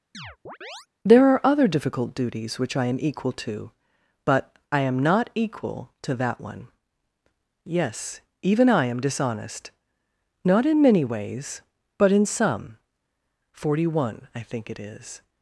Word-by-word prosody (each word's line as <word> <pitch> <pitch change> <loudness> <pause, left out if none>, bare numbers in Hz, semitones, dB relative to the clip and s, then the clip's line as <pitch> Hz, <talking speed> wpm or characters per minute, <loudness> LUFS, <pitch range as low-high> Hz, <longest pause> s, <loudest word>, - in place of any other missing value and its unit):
There 250 +4 +9
are 265 - +2
other 275 0 +5
difficult 135 - -3
duties 115 -2 -6
which 130 +2 -3
I 130 -2 0
am 125 +1 -2
equal 130 -4 -4
to, 110 -3 -10 0.5
but - - +1
I 145 -1 +1
am 130 -1 -1
not 190 - +2
equal 220 -1 -6
to - - -4
that - - -3
one. - - -14 1.0
Yes, - - -5 0.2
even 220 +7 +4
I 200 - +4
am 120 0 -4
dishonest. 125 -5 -5 0.7
Not 195 +8 +4
in 310 -1 +4
many 215 - +6
ways, 115 +2 -8 0.4
but 200 -1 +5
in 205 +1 +5
some. 200 - -2 0.7
Forty 155 +2 -2
one, 135 -6 -3
I 120 - -9
think 115 +1 -11
it - - -13
is. 105 +1 -15
140 Hz, 140 wpm, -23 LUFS, -, 1.0 s, There